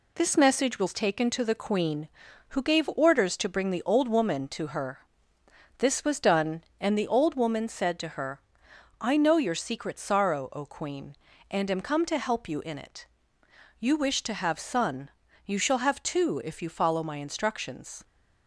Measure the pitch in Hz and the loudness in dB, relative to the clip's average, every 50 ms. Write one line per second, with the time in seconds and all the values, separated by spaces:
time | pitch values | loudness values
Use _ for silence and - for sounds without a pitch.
0 | _ _ _ - 339 - - 330 277 269 262 - 277 254 - - 190 175 - - | _ _ _ -2 -2 2 6 6 6 6 6 4 0 -2 0 0 -2 -2 0 -2
1 | 226 202 202 - 247 240 - - 240 220 220 - - - 214 185 170 160 151 147 | -2 -2 0 0 0 0 0 0 -2 -2 -2 -4 -2 -2 0 2 2 0 0 -4
2 | 156 - _ - - - - - _ _ - 277 254 - 311 320 285 - - - | -6 -10 _ -20 -20 -20 -20 -20 _ _ -6 -2 0 2 2 2 2 0 2 4
3 | 302 330 320 277 196 175 - - - 196 - 196 190 190 185 175 - - 202 254 | 6 6 6 6 2 0 0 -2 -4 -2 -2 0 0 0 -2 -2 0 2 2 2
4 | 285 233 220 226 226 208 156 135 135 135 - - 160 147 143 156 139 131 131 - | 4 4 2 2 2 2 0 -2 -4 -8 -6 -6 -6 -4 -4 -4 -6 -6 -8 -12
5 | _ _ _ _ _ _ _ _ _ _ _ - - _ _ - - 269 262 - | _ _ _ _ _ _ _ _ _ _ _ -20 -20 _ _ 0 0 0 0 0
6 | - 294 285 - - 214 170 160 156 160 160 165 _ _ _ _ - 202 208 208 | -2 -2 -4 2 4 4 4 4 2 0 -4 -8 _ _ _ _ 0 0 2 2
7 | 208 - - 247 294 330 330 269 233 226 226 220 226 226 - - 202 175 175 175 | 0 2 4 4 4 4 2 0 0 0 0 -2 -4 -6 -4 -2 -2 -2 -2 -4
8 | - 156 - - 135 135 139 - _ _ _ _ _ - - - - _ _ _ | -8 -10 -8 -6 -6 -6 -8 -12 _ _ _ _ _ -20 -20 -20 -20 _ _ _
9 | - 233 277 302 294 302 330 330 269 180 165 - - - 233 - - 196 - - | -2 2 4 4 6 6 6 4 4 0 -2 -4 -4 -6 -8 -6 -6 -8 -8 -8
10 | - - 208 196 202 185 156 143 135 - - 147 147 _ - - 165 143 139 139 | -2 0 2 2 4 2 0 -2 -4 -8 -10 -10 -12 _ -10 -10 -8 -8 -8 -10
11 | 143 143 143 _ _ _ - _ - _ - 196 202 190 190 190 190 - 294 320 | -12 -14 -18 _ _ _ -20 _ -14 _ -4 -2 0 0 -2 -2 -2 0 0 0
12 | 339 - 330 269 - - 233 226 - - 151 147 - 160 151 139 - - _ - | 0 0 -2 -4 0 -2 -2 -2 -2 -6 -6 -6 -6 -8 -10 -10 -14 -16 _ -20
13 | - _ _ _ _ _ _ _ _ _ _ - - - _ _ 220 247 302 302 | -20 _ _ _ _ _ _ _ _ _ _ -20 -20 -20 _ _ 0 0 0 2
14 | 277 269 269 - - - 208 170 190 170 156 - - - - 247 233 170 135 131 | 0 -2 -2 -2 -4 -6 -6 -2 -2 -2 -2 -2 -6 -2 0 0 0 0 -2 -6
15 | 139 139 _ _ _ _ _ _ _ - 196 196 - - 269 240 247 285 269 - | -10 -14 _ _ _ _ _ _ _ -4 -4 -2 2 2 0 2 2 0 0 0
16 | _ - - 349 359 294 165 135 - 160 - - 175 160 - - 185 165 160 165 | _ -4 0 0 0 0 0 -4 -6 -8 -10 -8 -10 -10 -2 0 2 2 2 0
17 | 160 160 147 147 143 143 - - - 214 - - - - 123 - 143 - - - | -4 -6 -8 -8 -10 -10 -6 -2 -2 -2 -2 -4 -10 -10 -10 -12 -14 -16 -18 -18
18 | - _ _ _ _ _ _ _ _ | -20 _ _ _ _ _ _ _ _